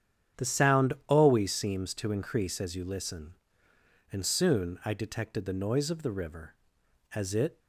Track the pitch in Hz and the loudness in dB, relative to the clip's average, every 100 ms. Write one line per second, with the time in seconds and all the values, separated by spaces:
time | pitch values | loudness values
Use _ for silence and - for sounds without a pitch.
0 | _ _ _ - 131 - 139 135 131 - | _ _ _ -8 -6 2 4 6 4 0
1 | - 147 151 120 98 - 104 95 92 - | 2 6 8 6 2 -2 -2 -4 -4 -6
2 | 107 101 - 120 90 - 92 90 90 95 | -4 -4 -2 -2 -2 -4 -6 -6 -6 -6
3 | - 87 78 - _ _ _ _ _ _ | -8 -10 -14 -20 _ _ _ _ _ _
4 | _ 101 92 - 180 117 87 90 110 104 | _ -6 -4 2 2 2 0 -6 -6 -4
5 | 107 - 107 113 95 95 101 131 147 165 | -6 -6 -6 -6 -4 -4 0 0 -2 -6
6 | 139 95 82 82 82 _ _ _ _ _ | -6 -6 -8 -10 -20 _ _ _ _ _
7 | _ 110 95 104 156 _ | _ -8 -2 0 -2 _